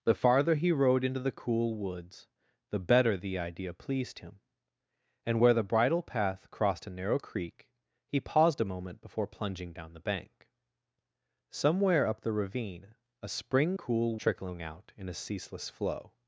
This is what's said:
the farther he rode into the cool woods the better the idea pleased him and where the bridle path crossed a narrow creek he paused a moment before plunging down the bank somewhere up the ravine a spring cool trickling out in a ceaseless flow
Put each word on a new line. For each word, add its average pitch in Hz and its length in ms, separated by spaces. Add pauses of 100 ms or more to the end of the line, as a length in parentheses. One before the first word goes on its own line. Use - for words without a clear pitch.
the 113 120
farther 143 400
he 165 160
rode 131 320
into 131 160
the 131 120
cool 117 440
woods 90 520 (440)
the 104 80
better 110 380
the 92 200
idea 87 360
pleased 131 460
him - 200 (880)
and 113 160
where 120 140
the 113 100
bridle 123 400
path 98 460
crossed 98 360
a 98 40
narrow 95 300
creek - 540 (320)
he 143 140
paused 156 420
a 98 100
moment 92 300
before 104 260
plunging 90 460
down 82 180
the 85 80
bank - 500 (1000)
somewhere 170 580
up 110 140
the 117 100
ravine 101 640 (280)
a 110 60
spring 160 480
cool 117 440
trickling 92 460
out 80 340
in 95 140
a 87 40
ceaseless - 540
flow - 460 (140)